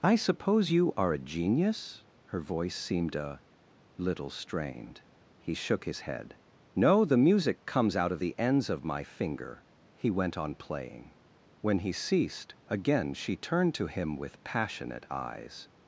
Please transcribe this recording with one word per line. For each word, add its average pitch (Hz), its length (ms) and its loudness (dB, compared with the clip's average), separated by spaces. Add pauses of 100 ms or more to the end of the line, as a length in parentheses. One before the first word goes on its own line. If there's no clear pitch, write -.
"I 202 120 6
suppose 196 560 2
you 175 260 4
are 90 160 4
a 73 60 0
genius?" 92 840 0 (200)
Her 90 160 -6
voice 85 340 -4
seemed 85 400 -2
a 73 280 -8 (540)
little 82 340 -4
strained. 64 720 -8 (360)
He - 160 -6
shook - 320 -2
his - 160 -6
head. 60 360 -8 (380)
"No 180 300 6
the 139 120 4
music 151 500 4
comes 110 280 2
out 87 160 2
of 87 120 -2
the 87 180 -2
ends 127 300 2
of 76 160 -4
my 73 180 -4
finger." 64 600 -6 (300)
He - 160 -2
went 92 260 0
on 76 180 -4
playing. 64 600 -10 (460)
When 101 180 2
he 95 120 -2
ceased, - 640 0 (140)
again 101 440 0
she 95 220 -4
turned 170 400 0
to 87 140 -2
him 78 280 -4
with 69 280 -10
passionate 65 680 -4
eyes. 58 580 -10 (180)